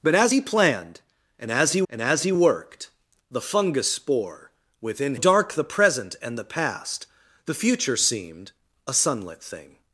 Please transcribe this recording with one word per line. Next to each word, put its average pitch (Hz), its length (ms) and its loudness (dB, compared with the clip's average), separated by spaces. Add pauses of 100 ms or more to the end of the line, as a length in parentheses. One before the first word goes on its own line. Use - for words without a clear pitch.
But 156 120 4
as 226 180 6
he 269 100 4
planned, 131 600 0 (380)
and 113 120 -10
as 143 220 2
he 190 160 2
and 113 120 -10
as 135 220 0
he 185 100 0
worked, 165 580 0 (400)
The 123 120 -6
fungus 180 500 0
spore 107 600 -4 (280)
within 123 360 -4
dark 185 380 2
the 147 120 -2
present 139 560 0
and 120 160 -8
the 110 80 -10
past, - 640 -6 (380)
The 156 100 -4
future 214 420 0
seemed 90 560 -4 (340)
a 135 60 -6
sunlit 107 500 -2
thing. 73 340 -16 (160)